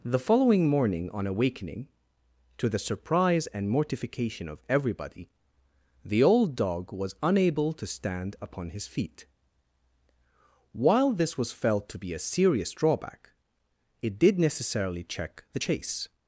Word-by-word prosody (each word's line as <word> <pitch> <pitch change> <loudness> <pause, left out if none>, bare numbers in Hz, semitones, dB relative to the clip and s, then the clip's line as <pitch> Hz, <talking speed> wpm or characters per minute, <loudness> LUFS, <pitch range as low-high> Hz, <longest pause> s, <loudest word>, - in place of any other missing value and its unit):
The 120 +2 0
following 220 - +5
morning 105 - +1
on 100 -1 -4
awakening, 120 +7 -3 0.7
to - - 0
the - - -2
surprise 170 -1 +1
and 100 0 -5
mortification 120 - -3
of 75 - -14
everybody, 130 -4 -2 0.7
the 105 +6 +3
old 215 - +5
dog 90 -4 -3
was 95 -1 -6
unable 160 -3 +3
to - - -10
stand 95 0 -5
upon 95 -4 -10
his 105 0 -8
feet. - - -7 1.4
While 245 - +4
this 165 -6 -1
was 120 -2 -2
felt 105 -3 -1
to - - -11
be 90 -4 -7
a - - -8
serious 185 0 +2
drawback, 155 -1 -1 0.7
it 110 -4 -4
did 190 - +6
necessarily 105 - 0
check - - -9
the - - -3
chase. - - -2
125 Hz, 135 wpm, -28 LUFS, 100-160 Hz, 1.4 s, did